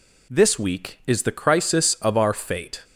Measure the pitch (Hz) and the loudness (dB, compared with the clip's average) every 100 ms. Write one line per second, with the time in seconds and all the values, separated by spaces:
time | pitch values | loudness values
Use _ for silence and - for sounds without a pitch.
0 | _ _ _ 127 214 - 101 90 - - | _ _ _ 2 4 2 -2 -4 -8 -10
1 | - 117 - - - 160 - 165 156 - | -2 -2 -2 -2 0 2 2 0 0 0
2 | 110 110 107 104 - 87 82 - - | 0 2 0 0 -6 -8 -8 -16 -18